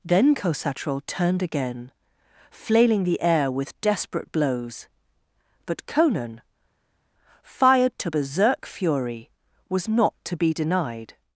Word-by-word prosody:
Then 195 +12 +5
Khosatral 145 - -3
turned 180 0 -1
again, 125 -6 -4 0.6
flailing 225 -2 +3
the 180 -1 -1
air 160 -5 +2
with 135 +1 -6
desperate 210 -3 -2
blows, 125 -6 -2 0.8
but 170 - -6
Conan, 125 - 0 1.0
fired 255 -1 +4
to 170 - -2
berserk 160 - +1
fury, 130 - -3 0.4
was 185 +2 -2
not 220 0 +3
to 175 - -5
be 160 0 +2
denied. 155 -9 -3
165 Hz, 110 wpm, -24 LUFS, 135-205 Hz, 1.0 s, Then